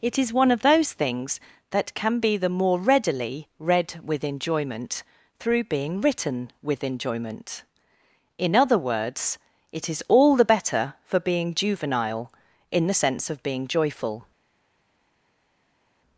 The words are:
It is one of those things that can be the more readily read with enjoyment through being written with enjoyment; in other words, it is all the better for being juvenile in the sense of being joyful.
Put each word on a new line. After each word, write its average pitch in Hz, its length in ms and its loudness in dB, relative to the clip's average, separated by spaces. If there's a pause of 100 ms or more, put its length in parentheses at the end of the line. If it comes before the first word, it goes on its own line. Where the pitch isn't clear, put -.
It 233 160 -2
is 247 160 0
one 254 160 4
of 240 140 2
those 311 300 4
things 127 460 -4 (300)
that - 240 -2
can 226 260 -2
be 220 160 2
the 180 140 0
more 180 300 0
readily 156 680 0 (120)
read 170 440 0
with 147 200 -4
enjoyment 143 800 -4 (360)
through 233 260 0
being 156 360 -2
written 131 500 -2 (120)
with 143 200 -2
enjoyment; 117 800 -6 (760)
in 180 160 0
other 247 240 6
words, 120 580 -2 (340)
it - 180 -6
is 156 180 -6
all 277 280 8
the 240 160 4
better 143 440 0 (100)
for 185 140 0
being 170 340 -2
juvenile 123 800 -2 (380)
in 170 160 2
the 190 120 0
sense - 320 0
of 151 140 -6
being 131 240 -4
joyful. 139 580 -2 (1900)